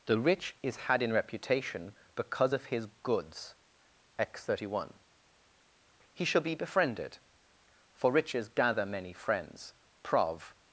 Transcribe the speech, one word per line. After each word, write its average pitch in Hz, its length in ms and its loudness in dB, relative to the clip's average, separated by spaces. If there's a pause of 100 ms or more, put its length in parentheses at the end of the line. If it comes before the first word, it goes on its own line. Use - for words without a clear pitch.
The 110 120 4
rich 170 440 2
is - 240 -4
had 127 160 4
in 113 100 2
reputation 107 800 -2 (220)
because 131 400 2
of 131 120 -4
his 117 220 -4 (160)
goods, 87 520 -2 (600)
x. - 280 -4
thirty 101 280 -4
one. 95 200 -4 (1200)
He - 100 -6
shall 165 180 2
be 160 140 -4
befriended: 135 600 0 (760)
for - 180 2
riches 127 380 0
gather 110 380 2
many 95 260 -6
friends, - 600 -4 (280)
Prov. 82 540 0 (180)